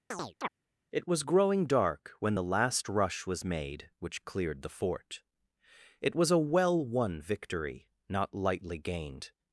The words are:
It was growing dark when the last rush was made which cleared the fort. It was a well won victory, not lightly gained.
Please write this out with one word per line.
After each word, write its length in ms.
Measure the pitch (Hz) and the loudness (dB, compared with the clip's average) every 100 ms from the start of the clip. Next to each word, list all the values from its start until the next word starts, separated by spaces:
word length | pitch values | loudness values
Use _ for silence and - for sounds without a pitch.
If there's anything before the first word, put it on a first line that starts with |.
| _ 196 131 - 262 _ _ _ _ | _ -8 -8 -8 -10 _ _ _ _
It 140 | 147 - | -4 0
was 160 | 165 | -2
growing 440 | 139 180 196 196 156 | 4 4 6 2 4
dark 480 | 135 92 73 - - | 4 4 0 -12 -2
when 160 | 107 | 0
the 100 | 104 | 2
last 460 | 90 95 123 - - | 2 2 2 0 0
rush 380 | 101 95 - - | 2 2 0 -6
was 180 | 90 | -4
made 460 | 95 82 71 73 - _ | -2 -4 -4 -10 -16 _
which 260 | 85 - | -10 -10
cleared 380 | - 98 85 71 | -8 -4 -2 -4
the 80 | 78 | -10
fort. 520 | - 95 82 _ - _ _ _ _ _ - - _ | -4 -2 -2 _ -18 _ _ _ _ _ -20 -20 _
It 140 | 139 | -2
was 160 | 147 165 | 2 4
a 80 | 175 | 4
well 440 | 151 170 180 175 | 4 4 4 2
won 360 | 127 120 113 80 | 2 0 0 -2
victory, 680 | 80 104 - 87 73 64 _ _ _ | -4 -4 -2 -4 -4 -8 _ _ _
not 240 | 98 98 | -2 -2
lightly 460 | 104 95 92 90 85 | 0 0 0 -4 -8
gained. 540 | 85 87 76 65 - _ _ | -6 -6 -8 -12 -16 _ _